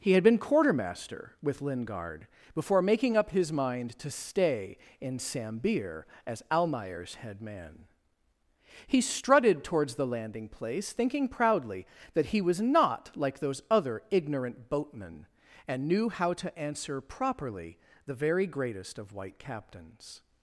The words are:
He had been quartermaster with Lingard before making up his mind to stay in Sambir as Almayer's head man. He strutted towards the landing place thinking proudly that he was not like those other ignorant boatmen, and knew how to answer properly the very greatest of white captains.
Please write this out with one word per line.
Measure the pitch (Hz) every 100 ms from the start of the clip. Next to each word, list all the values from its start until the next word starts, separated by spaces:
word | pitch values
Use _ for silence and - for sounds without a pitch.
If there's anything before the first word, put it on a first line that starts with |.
He | 202
had | 185
been | 190 233
quartermaster | - 294 302 147 92 90 - - - _
with | 147 131
Lingard | 143 127 113 98 85 78 98 _ -
before | 160 - 196
making | 185 220 262
up | 220 214
his | 190 156
mind | 151 131 123 120 -
to | 147
stay | - - - 175 120 95 - - _
in | 135 127
Sambir | - 139 110 110 131 202 95 80 - -
as | - 113 -
Almayer's | 165 170 131 95 87 87
head | - 117 101
man. | 110 101 82 - - _ _ _ _ _ _ _ _ - -
He | 262
strutted | 240 - - 277 233 156
towards | - 165 143
the | 120 131
landing | 120 110 107 110
place | - 113 147 208
thinking | - 247 294 262
proudly | - 233 202 120 92 - - -
that | 165 147
he | 214
was | 180 175
not | 233 320 165 117 - -
like | 139 -
those | 143 135 _
other | 220 139 107 -
ignorant | 190 151 143 123 120 117
boatmen, | 147 147 113 90 80 78 _ _ - -
and | 131 147
knew | 190 226
how | - 175
to | 175 185 -
answer | 147 151 - 135
properly | - - 262 - 135 95 82 - _ _
the | -
very | 123 151 175 190
greatest | 139 123 98 92 -
of | 101
white | 101 95 -
captains. | - 113 - 95 80 110 - - _ _